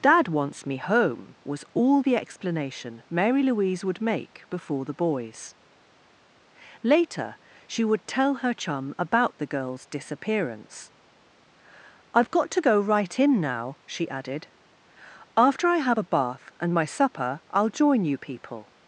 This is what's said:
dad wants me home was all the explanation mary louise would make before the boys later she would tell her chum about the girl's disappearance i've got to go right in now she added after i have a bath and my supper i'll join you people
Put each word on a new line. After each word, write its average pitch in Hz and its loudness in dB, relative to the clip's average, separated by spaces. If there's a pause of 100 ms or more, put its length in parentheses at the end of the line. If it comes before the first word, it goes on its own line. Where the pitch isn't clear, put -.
dad 214 6
wants 147 -4
me 135 -4
home 143 -2
was 143 -8 (120)
all 269 4
the 254 2
explanation 135 -6
mary 220 2
louise 196 0
would 185 -4
make 214 -6
before 151 -4
the 143 -8
boys 131 -4 (1300)
later 226 0 (300)
she - -2
would 214 0
tell 269 0
her 247 0
chum 143 -6
about 220 0
the 147 -4
girl's 131 -6
disappearance 147 -6 (1200)
i've 233 4
got - 0
to 370 0
go 214 4
right 208 0
in 269 4
now 127 -4
she - -6
added 135 -8 (880)
after 269 4
i 349 4
have 254 2
a 208 -2
bath 127 -2 (100)
and 175 0
my 170 4
supper 151 0 (100)
i'll 214 2
join 277 4
you 143 0
people 117 -12 (180)